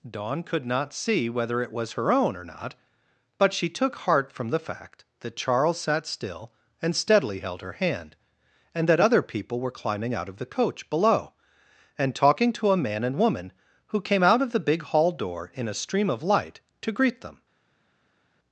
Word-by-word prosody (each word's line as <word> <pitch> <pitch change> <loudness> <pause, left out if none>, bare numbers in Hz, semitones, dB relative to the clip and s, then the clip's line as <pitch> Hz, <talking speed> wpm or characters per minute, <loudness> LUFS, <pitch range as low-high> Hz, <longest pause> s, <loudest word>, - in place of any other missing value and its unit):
Dawn 110 +9 -5
could 165 -6 -4
not 130 +4 -2
see 200 - 0
whether 120 0 -2
it 120 - -6
was 115 -2 -5
her - - +1
own 265 +1 +3
or - - -12
not, - - -11 0.6
but 195 -1 +4
she 175 -3 0
took 260 +11 -1
heart 140 -6 +2
from 125 -4 -7
the 160 - 0
fact 160 - -13 0.2
that 120 -1 -10
Charles 135 +8 +1
sat 155 -1 -1
still - - -8 0.3
and 165 +1 -1
steadily 200 - +3
held 90 -1 -8
her 95 0 -10
hand, 140 - -3 0.6
and 165 0 -1
that 165 0 +6
other 225 +4 +6
people 120 +3 -6
were 130 -1 -4
climbing 110 +3 -4
out 95 -3 -5
of 95 - -15
the - - -7
coach - - -2
below, - - +2 0.6
and 135 -3 0
talking 150 +13 +5
to 210 -2 +2
a 190 - +4
man 105 -8 -2
and 125 +5 -2
woman 225 +2 +1 0.4
who 210 - -1
came 195 -1 +2
out 225 +9 +7
of 260 -3 -1
the 230 - +1
big 160 -1 +1
hall 160 +3 +3
door 90 - -7
in 125 -3 -5
a 105 - -5
stream 195 - -1
of - - -3
light 205 +2 +1 0.2
to 220 - -3
greet 255 +2 +1
them. - - -15
155 Hz, 200 wpm, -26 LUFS, 120-195 Hz, 0.6 s, out